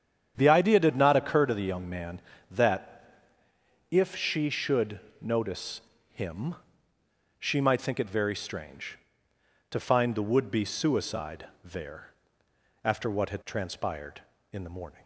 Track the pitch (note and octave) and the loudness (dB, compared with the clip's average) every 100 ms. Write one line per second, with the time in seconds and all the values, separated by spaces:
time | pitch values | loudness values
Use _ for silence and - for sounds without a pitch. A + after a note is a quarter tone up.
0 | _ _ _ - C#3+ D#3+ F#3 G#3 D#3+ C3 | _ _ _ 4 6 8 6 6 6 6
1 | C#3 C#3 - D3+ C3+ G#2+ F#2+ F2+ F2+ F2+ | 6 6 4 2 2 0 -2 -4 -6 -8
2 | E2+ F2 - - _ F#2+ A#2 F#2+ - - | -8 -10 -16 -20 _ 2 2 2 -6 -20
3 | - _ _ _ _ _ _ _ _ F3 | -20 _ _ _ _ _ _ _ _ 0
4 | F#3 - - D#3 D3+ - - C3 G#2 G2 | 0 -4 -4 -2 -2 -2 0 0 0 -4
5 | - _ A2 A#2 G#2+ F2+ - - _ _ | -16 _ -2 0 0 -6 -10 -14 _ _
6 | _ - F#2 E2 C#3+ E3+ _ _ _ _ | _ -8 -6 -4 -8 -8 _ _ _ _
7 | _ _ _ _ - C#3+ C3+ B2+ - B2+ | _ _ _ _ -4 2 2 2 0 -4
8 | G#2+ G#2+ G#2 G2 - F2+ D2+ C#2 - - | -2 0 -2 -4 -8 -10 -12 -14 -16 -16
9 | _ _ _ _ _ _ _ A#2 - B2 | _ _ _ _ _ _ _ -8 2 4
10 | A#2+ G#2+ G#2 B2+ A2+ A2 G2 - D#3 A#2 | 4 0 2 0 2 -2 -2 -2 0 0
11 | - E2 D#2 D#2+ - _ F2 F2 D2 D#2 | -2 -8 -8 -12 -16 _ -12 -10 -10 -14
12 | - _ _ _ _ _ _ _ A2 G#2+ | -18 _ _ _ _ _ _ _ -4 -2
13 | A#2 G2+ G2 F#2+ - A2 F2+ - G2 D#2 | -2 -2 -2 -4 -6 -6 -6 -4 -6 -6
14 | D2 - _ _ _ G2+ F2 F2+ E2 - | -12 -16 _ _ _ -10 -10 -10 -12 -14